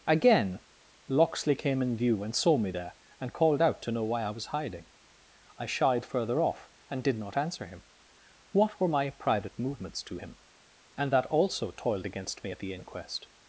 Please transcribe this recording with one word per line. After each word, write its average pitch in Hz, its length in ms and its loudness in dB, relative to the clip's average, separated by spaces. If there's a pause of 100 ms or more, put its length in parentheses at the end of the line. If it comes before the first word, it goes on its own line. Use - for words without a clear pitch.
Again 156 520 4 (480)
Locksley 143 480 2
came 135 260 0
in 123 160 0
view 110 260 2
and 107 120 -6
saw 160 220 4
me 101 140 0
there, 90 260 -6 (240)
and 127 140 -8
called 156 280 4
out 123 220 2
to 117 80 -2
know 113 120 -2
why 117 200 -2
I 104 60 -2
was 110 180 -8
hiding. 117 380 -6 (720)
I 117 80 -6
shied 127 400 2
further 120 340 0
off, - 300 -2 (200)
and 131 140 -6
did 123 140 2
not 104 200 -8
answer 147 280 -4
him 90 180 -14 (680)
what 208 280 2
were 185 80 2
my 143 220 2
private 107 500 -2
movements 127 440 -6
to 90 140 -8
him? 85 220 -12 (600)
and 139 160 0
that 127 140 2
also 151 440 0
toiled 101 360 -2
against 95 360 -8
me 98 80 -6
at 92 120 -8
the 95 120 -6
inquest. - 540 -10 (220)